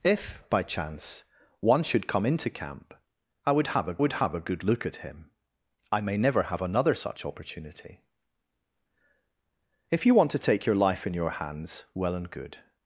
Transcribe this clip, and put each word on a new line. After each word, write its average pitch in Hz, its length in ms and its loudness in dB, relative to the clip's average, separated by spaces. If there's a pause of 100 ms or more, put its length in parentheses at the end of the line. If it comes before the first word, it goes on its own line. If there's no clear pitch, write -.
"If, - 460 0
by 98 140 2
chance, - 600 -4 (340)
one 127 240 4
should - 240 0
come 101 180 0
into 151 240 0
camp - 460 -12 (500)
I 143 60 2
would 147 160 2
have 113 200 -2
a 87 100 -6
would 143 160 0
have 82 200 0
a 85 100 -6
good 90 220 -4
look 113 200 2
at - 120 -6
him. 78 340 -14 (640)
I 104 80 0
may 101 160 -2
never 117 260 2
have 90 180 -4
another 117 340 2
such - 300 -6
opportunity." - 760 -12 (1900)
"If 170 140 0
you 247 100 8
want 170 160 6
to 139 80 0
take 107 260 2
your 110 100 4
life 95 300 4
in 92 80 -2
your 85 180 0
hands, 78 520 -8 (100)
well 90 220 0
and 87 160 -8
good." - 280 -12 (260)